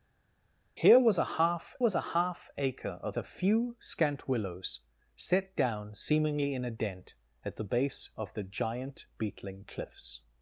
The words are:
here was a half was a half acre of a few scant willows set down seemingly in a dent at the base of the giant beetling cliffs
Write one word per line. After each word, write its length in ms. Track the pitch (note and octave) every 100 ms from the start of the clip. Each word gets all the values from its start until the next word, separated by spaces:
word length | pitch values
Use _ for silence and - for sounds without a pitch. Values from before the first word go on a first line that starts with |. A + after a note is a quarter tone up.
| _ _ _ _ _ _ _ -
here 200 | E3+ B3
was 180 | A#3 F#3
a 220 | B2+ -
half 360 | E3 F3 - -
was 180 | A#3+
a 200 | E3+ - E3+
half 340 | F3+ E3+ - -
acre 400 | C#3 - G#2 F2
of 140 | G#2+ A#2
a 60 |
few 540 | - - F#3 A3 A#3+ A#3
scant 500 | - - D3+ C#3+ -
willows 520 | B2 G2 F2 - - _ _ _
set 400 | - - F#3 F#3
down 400 | - B2+ G#2+ G#2
seemingly 580 | G#2+ - D3+ D3+ D3 C#3+
in 120 | C3
a 60 | B2
dent 440 | A2+ A2 F#2 - - _ _
at 100 | G2+
the 160 | - G#2
base 400 | B2 C#3 - - -
of 180 | G#2
the 80 | -
giant 640 | G2 - A2+ B2 C3 - - _
beetling 480 | G#2+ - G2 F#2+ G2+
cliffs 560 | - E2 - - - _ _